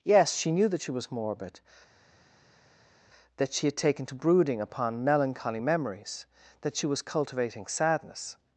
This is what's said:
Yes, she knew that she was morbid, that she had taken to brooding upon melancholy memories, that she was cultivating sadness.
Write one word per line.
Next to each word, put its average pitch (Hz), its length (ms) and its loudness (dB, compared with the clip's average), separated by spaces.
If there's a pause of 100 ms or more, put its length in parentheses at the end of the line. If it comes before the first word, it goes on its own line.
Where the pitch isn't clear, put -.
Yes, 185 300 6
she - 180 0
knew 190 180 4
that 175 120 -2
she 151 140 -6
was 123 180 -6
morbid, 107 480 -6 (1800)
that 139 140 0
she - 160 -2
had 143 100 0
taken 143 300 0
to 135 80 -12
brooding 143 460 4
upon 117 420 -4
melancholy 135 560 0
memories, 120 680 -4 (360)
that 147 140 -6
she - 120 -2
was 143 140 0
cultivating 123 680 -4
sadness. - 680 -2 (220)